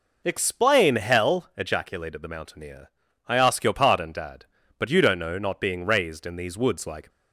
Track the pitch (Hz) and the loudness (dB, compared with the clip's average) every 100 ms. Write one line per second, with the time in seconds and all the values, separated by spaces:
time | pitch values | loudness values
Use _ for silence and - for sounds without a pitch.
0 | _ _ 175 - - - 247 285 175 117 | _ _ -6 -2 -4 2 4 6 6 2
1 | 98 123 113 180 - - 95 92 - 90 | 4 4 4 0 -4 -10 -4 -4 -4 -10
2 | 82 78 80 82 76 78 76 69 69 _ | -10 -10 -12 -12 -12 -16 -16 -18 -20 _
3 | _ _ - 123 127 - 117 101 139 92 | _ _ -4 2 2 2 -2 2 4 4
4 | 82 82 76 67 _ _ _ _ 110 180 | -2 -10 -12 -16 _ _ _ _ 0 4
5 | 131 90 82 92 101 92 101 90 90 110 | 4 2 -4 -4 -4 -2 -4 -2 0 0
6 | 85 80 87 87 90 92 127 87 - 78 | -2 -10 -12 -10 -10 -2 -2 -2 -8 -12
7 | - _ _ | -16 _ _